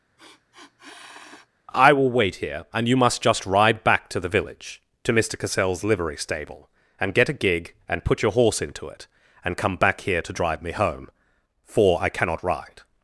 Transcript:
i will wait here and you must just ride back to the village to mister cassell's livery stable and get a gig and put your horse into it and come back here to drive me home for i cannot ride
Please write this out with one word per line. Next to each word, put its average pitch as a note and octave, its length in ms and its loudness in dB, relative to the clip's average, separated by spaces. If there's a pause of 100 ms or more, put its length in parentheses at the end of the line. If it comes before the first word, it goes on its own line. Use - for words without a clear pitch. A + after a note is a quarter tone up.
(1700)
i C3+ 180 8
will C3+ 180 4
wait A#2 260 0
here D#2 280 -8 (100)
and A2+ 140 0
you B2+ 80 4
must B2 260 2
just A2+ 240 2
ride G#2+ 380 4
back A2 260 2
to G2+ 100 -4
the F2 80 -6
village E2+ 540 -4 (220)
to B2 80 0
mister A2+ 260 0
cassell's F#2 460 -4
livery F2 320 -2
stable D2+ 520 -10 (320)
and F#2+ 140 -4
get B2 160 2
a D3 40 -6
gig F2 400 -2 (140)
and F2 160 -6
put - 200 -2
your G#2 80 2
horse A#2 280 2
into - 280 -10
it - 180 -18 (380)
and F2+ 120 -4
come G2 200 -2
back G2 260 2
here F2 200 -2
to - 120 -12
drive E2 300 -4
me E2+ 80 -6
home D2+ 380 -4 (540)
for F2+ 380 2
i F2+ 80 0
cannot E2+ 320 -4
ride E2 400 -6 (220)